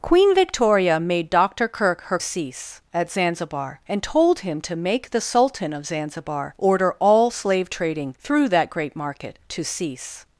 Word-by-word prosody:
Queen 385 +3 +6
Victoria 215 - +4
made 170 -1 -2
Doctor 190 +6 +3
Kirk 195 -6 0
her 180 - -1
cease 155 -7 -7
at 170 -1 -2
Zanzibar, 160 -7 -3
and 205 -1 -4
told 330 +3 +3
him 165 -6 -6
to 170 - -6
make 190 +9 -3
the 235 - 0
Sultan 240 - +1
of 145 0 -10
Zanzibar 150 -2 -6
order 190 -2 +3
all 215 +4 +5
slave 190 -5 -1
trading 155 -6 -4
through 290 -1 +2
that 165 -6 +2
great 155 -6 -5
market 145 -2 -9
to 170 - -6
cease. 150 -6 -7
175 Hz, 160 wpm, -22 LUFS, 155-215 Hz, -, Queen